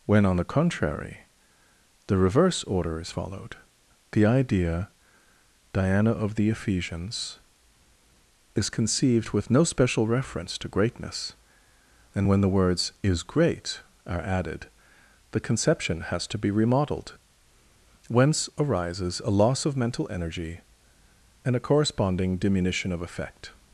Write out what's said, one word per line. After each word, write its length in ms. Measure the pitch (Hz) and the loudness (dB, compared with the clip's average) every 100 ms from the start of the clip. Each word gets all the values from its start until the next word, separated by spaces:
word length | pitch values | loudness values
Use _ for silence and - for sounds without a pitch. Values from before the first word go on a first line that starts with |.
| - | 4
When, 180 | 107 | 4
on 120 | 98 90 | 6 2
the 80 | |
contrary, 720 | - 139 170 - 80 - - - _ _ _ _ _ _ _ _ - | 0 2 0 0 -4 -4 -10 -16 _ _ _ _ _ _ _ _ -2
the 100 | 98 | 2
reverse 460 | 92 113 185 - | 4 4 2 0
order 360 | - 92 85 80 | -2 -2 -2 -6
is 120 | 87 | -8
followed, 480 | - 90 92 - - _ _ _ _ _ | -8 -8 -10 -14 -18 _ _ _ _ _
the 140 | 113 104 | 4 4
idea, 640 | 131 131 98 85 82 98 _ _ _ _ _ _ _ _ | 4 2 2 2 -2 -6 _ _ _ _ _ _ _ _
"Diana 400 | 101 95 98 110 | -2 2 2 2
of 220 | 113 104 107 | 0 -2 0
the 140 | 104 | 0
Ephesians" 920 | 110 - 92 - 82 92 - - - _ _ _ _ _ _ _ _ _ _ _ | 0 -2 -2 -4 -8 -10 -10 -10 -14 _ _ _ _ _ _ _ _ _ _ _
is 140 | - 101 | -4 -2
conceived 640 | - 110 - 139 117 107 | -2 -2 2 2 2 0
with 200 | 104 - | -4 2
no 140 | 123 | 2
special 420 | 170 - 127 - 110 | 2 2 0 2 0
reference 520 | 120 127 - 90 - | 0 -4 -10 -10 -10
to 180 | - 92 | -6 0
greatness; 600 | 110 - 78 - - - _ _ _ _ _ _ _ | 0 -2 -12 -10 -12 -16 _ _ _ _ _ _ _
and 140 | 101 98 | -2 2
when 140 | 98 | 4
the 140 | 98 | 4
words 380 | 95 92 87 - _ | 4 2 2 -4 _
"is 180 | 101 87 | 0 0
great" 600 | - 143 165 - - - - _ | 0 2 2 0 -8 -12 -16 _
are 160 | - 85 | -8 -6
added, 480 | 80 92 80 73 - _ _ _ _ _ _ | -2 -4 -4 -10 -14 _ _ _ _ _ _
the 100 | 113 | -6
conception 600 | - 117 - 165 - 82 | -2 0 2 0 -2 -6
has 260 | 87 87 - | -4 -6 -6
to 120 | 107 | -2
be 120 | 104 | 0
remodeled: 680 | 101 113 127 147 - - - _ _ _ _ _ _ _ _ - | 2 2 2 0 -6 -8 -20 _ _ _ _ _ _ _ _ 0
whence 400 | 117 139 151 - - | 4 4 2 -4 -4
arises 640 | 147 92 87 92 90 - | 0 0 -2 -4 -4 -4
a 100 | - | 0
loss 340 | 101 110 135 | 4 4 4
of 120 | 160 135 | -2 -2
mental 340 | 117 - - | -2 -2 -6
energy 480 | 95 85 85 82 87 _ _ _ _ _ _ _ _ | -6 -6 -6 -10 -12 _ _ _ _ _ _ _ _
and 100 | 127 | -2
a 60 | 123 | -2
corresponding 760 | - 147 151 - 98 92 92 92 | 2 2 2 0 0 0 0 0
diminution 540 | 101 95 90 87 95 | 2 2 2 -2 -4
of 100 | 87 | -6
effect. 520 | 87 - 69 - - - _ | -6 -8 -10 -12 -20 -20 _